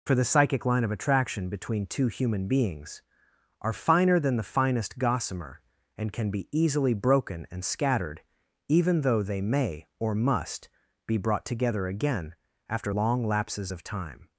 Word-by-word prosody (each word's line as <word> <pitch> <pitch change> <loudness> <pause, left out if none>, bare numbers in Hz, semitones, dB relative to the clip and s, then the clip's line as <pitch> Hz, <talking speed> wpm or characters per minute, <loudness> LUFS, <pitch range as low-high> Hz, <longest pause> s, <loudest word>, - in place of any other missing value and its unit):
For 135 - +4
the 125 0 +3
psychic 135 0 +4
line 125 -1 +3
of 110 - -1
attraction 120 -5 +1
between 100 +2 -4
two 130 +6 0
human 110 -5 -2
beings 95 - -1 0.6
are 110 +1 -1
finer 175 +6 +5
than 135 -6 +1
the 110 - -1
finest 130 +1 0
gossamer 115 - -2 0.4
and 110 -1 -4
can 105 -1 -3
be 100 -3 -5
easily 150 -5 +2
broken 105 -6 +1
and 90 +1 -8
scattered 105 - -1 0.5
even 170 0 +4
though 125 -6 +3
they 100 -1 -3
may 105 - -1
or 110 -2 -1
must 125 +5 -1 0.4
be 110 - 0
brought 105 0 -1
together 120 -5 -1
again 95 - -2 0.4
after 105 -2 -2
long 110 +4 +1
lapses 105 -3 -2
of 90 -2 -8
time. 90 - -9
115 Hz, 160 wpm, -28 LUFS, 100-130 Hz, 0.6 s, finer